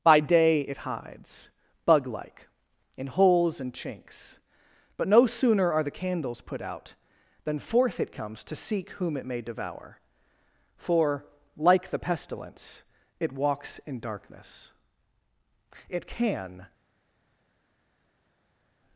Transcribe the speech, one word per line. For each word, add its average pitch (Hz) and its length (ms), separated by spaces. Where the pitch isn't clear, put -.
By 156 160
day 160 420
it 139 160
hides, - 720
bug 147 220
like, - 400
in 135 100
holes 175 520
and 127 140
chinks, - 640
but 170 100
no 226 200
sooner 202 460
are 156 120
the 151 80
candles 170 500
put 131 200
out, 92 320
than 151 160
forth 233 400
it 156 120
comes 110 320
to 156 120
seek 190 360
whom 165 260
it 117 80
may 123 160
devour; 110 580
for, 156 480
like 175 320
the 139 100
pestilence, - 840
it 151 140
walks 139 520
in 131 140
darkness. - 720
It 175 160
can 98 600